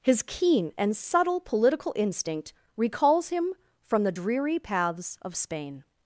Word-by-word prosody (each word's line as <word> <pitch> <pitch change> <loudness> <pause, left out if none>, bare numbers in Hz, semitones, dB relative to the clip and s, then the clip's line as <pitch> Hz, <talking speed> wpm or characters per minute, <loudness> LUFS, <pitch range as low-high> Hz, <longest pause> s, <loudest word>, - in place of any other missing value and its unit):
His 255 -3 +4
keen 290 - +2
and 205 +1 +1
subtle 355 - +1
political 250 +3 +2
instinct 165 -6 -3 0.2
recalls 290 +9 +3
him 350 +2 -1 0.3
from 220 -3 +2
the 195 -2 +1
dreary 250 - -1
paths 180 - -2
of 185 -2 -10
Spain. 145 -5 -6
220 Hz, 140 wpm, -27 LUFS, -, 0.3 s, His